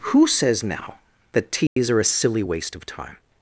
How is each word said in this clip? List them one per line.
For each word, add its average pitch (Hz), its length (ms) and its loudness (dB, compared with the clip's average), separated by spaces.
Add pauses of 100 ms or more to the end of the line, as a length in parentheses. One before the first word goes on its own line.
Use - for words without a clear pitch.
(Who 294 200 6
says 123 380 0
now 95 320 -6 (380)
that - 180 0
teas 127 400 -2
are 113 100 2
a 107 60 0
silly 110 380 0
waste 85 340 -6
of 90 100 -18
time?) - 300 -14 (260)